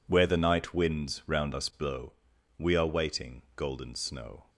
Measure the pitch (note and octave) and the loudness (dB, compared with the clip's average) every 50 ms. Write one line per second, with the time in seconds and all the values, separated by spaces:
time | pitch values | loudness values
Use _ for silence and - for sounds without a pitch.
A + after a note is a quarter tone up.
0 | _ - F2+ F2+ F2+ F2 F2+ E2 E2 E2+ E2+ F2 - - - F2 F2 D#2+ D#2 D2+ | _ 4 6 6 6 6 4 2 4 4 4 2 0 -2 0 2 2 2 2 -2
1 | D2 C2+ - - - - D#2 D2+ D2+ C#2+ C2 C#2 - - _ _ D2+ C#2 C2+ B1+ | -4 -6 -8 -10 -4 -2 0 0 0 0 -4 -4 -6 -6 _ _ -4 -4 -4 -6
2 | B1 - _ _ _ _ _ _ _ _ _ - D#2 F2 F2 E2+ E2 D#2+ D#2 E2 | -8 -12 _ _ _ _ _ _ _ _ _ -2 2 4 4 4 4 2 2 0
3 | D#2+ D2+ - - B1 B1 B1 B1 _ _ _ - D#2 C#2 C2+ B1+ C2 A#1+ B1 - | 0 0 -2 -6 -8 -10 -14 -18 _ _ _ -6 -4 -4 -4 -6 -10 -10 -8 -8
4 | - - - B1+ A#1 G1+ G1+ - - _ _ | -8 -8 -8 -10 -10 -12 -14 -16 -20 _ _